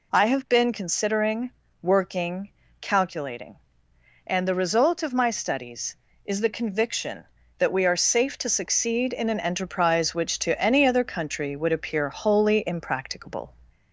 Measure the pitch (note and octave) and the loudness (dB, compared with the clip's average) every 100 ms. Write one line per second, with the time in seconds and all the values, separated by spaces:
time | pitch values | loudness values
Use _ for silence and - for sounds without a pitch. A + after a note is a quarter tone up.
0 | _ F3+ G#3+ C4+ - A#3+ A#3+ A3 F3 - | _ 4 4 2 4 4 4 0 -4 -2
1 | G#3+ G#3+ G#3+ A3 B3 _ _ _ E3+ G3 | 0 2 0 -2 -6 _ _ _ 2 4
2 | F#3 F#3 F3 F#3 G3+ _ _ _ - G3+ | 2 -4 -4 -6 -10 _ _ _ 0 0
3 | F#3 E3+ C#3 A#2+ F2 - _ _ _ _ | 2 -4 -8 -8 -14 -18 _ _ _ _
4 | _ _ - F#3 F#3 F3+ F3+ G#3+ D4 F4 | _ _ -4 0 0 0 2 4 4 2
5 | D4+ B3 A#3+ - - C3+ A#2+ A#2+ - - | -2 0 0 0 -4 -6 -6 -10 -10 -10
6 | _ _ - G3+ A3 A3 A3+ F#3+ A3+ - | _ _ -6 -2 -2 -2 -4 0 -2 -2
7 | C#3 F2+ - _ _ _ F3+ F#3 F#3 F3 | -6 -10 -14 _ _ _ 0 2 2 2
8 | - A#3 C4+ - A#3+ - F3+ - A#3 A#3 | 2 2 0 -2 -4 -4 -2 -2 0 0
9 | B3+ - A3+ G#3+ E3+ F3+ F#3 - E3+ E3 | -2 -2 -2 -2 -2 -4 -4 0 2 2
10 | D#3+ E3+ E3 - - - G#3 C4+ C4+ B3 | 0 -2 -2 -2 -2 0 2 4 4 2
11 | B3 F3+ D3+ - C#3+ C#3+ D#3+ D#3+ - D#3 | -2 -4 -6 -4 -6 -2 0 -2 -2 -2
12 | C#3+ - G#3+ G#3 G#3+ G#3+ F#3 E3+ - C3 | -2 -2 2 4 4 2 0 -6 -4 -6
13 | - - - - A#1 - - _ _ | -6 -14 -10 -10 -10 -18 -20 _ _